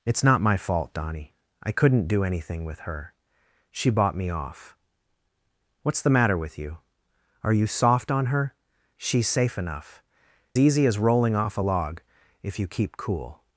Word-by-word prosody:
"It's 120 Hz, +2 st, 0 dB
not 135 Hz, -1 st, +6 dB
my 105 Hz, -1 st, +3 dB
fault, -, -, -3 dB
Donnie. 80 Hz, -1 st, -8 dB, 0.3 s
I 110 Hz, -, -2 dB
couldn't 125 Hz, -, +4 dB
do 100 Hz, +2 st, +1 dB
anything 85 Hz, -3 st, -5 dB
with 80 Hz, 0 st, -10 dB
her. 75 Hz, -3 st, -10 dB, 0.6 s
She -, -, 0 dB
bought 100 Hz, -5 st, +2 dB
me 90 Hz, -1 st, -4 dB
off. 80 Hz, -5 st, -9 dB, 1.1 s
What's 150 Hz, -, 0 dB
the 145 Hz, -, +2 dB
matter 120 Hz, -8 st, +5 dB
with 80 Hz, -1 st, -8 dB
you? 75 Hz, +2 st, -10 dB, 0.6 s
Are 110 Hz, -, +2 dB
you 110 Hz, 0 st, +3 dB
soft 120 Hz, +5 st, +2 dB
on 135 Hz, -1 st, +1 dB
her? 140 Hz, 0 st, -1 dB, 0.4 s
She's 120 Hz, -4 st, 0 dB
safe 125 Hz, +3 st, +1 dB
enough. 80 Hz, -6 st, -8 dB, 0.6 s
Easy 145 Hz, +1 st, +6 dB
as 110 Hz, -5 st, +2 dB
rolling 115 Hz, 0 st, +3 dB
off 105 Hz, 0 st, -1 dB
a -, -, 0 dB
log, 90 Hz, -4 st, -2 dB, 0.4 s
if 100 Hz, +1 st, -8 dB
you 100 Hz, -3 st, -3 dB
keep -, -, -4 dB
cool." -, -, -6 dB
105 Hz, 170 wpm, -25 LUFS, 85-120 Hz, 1.1 s, not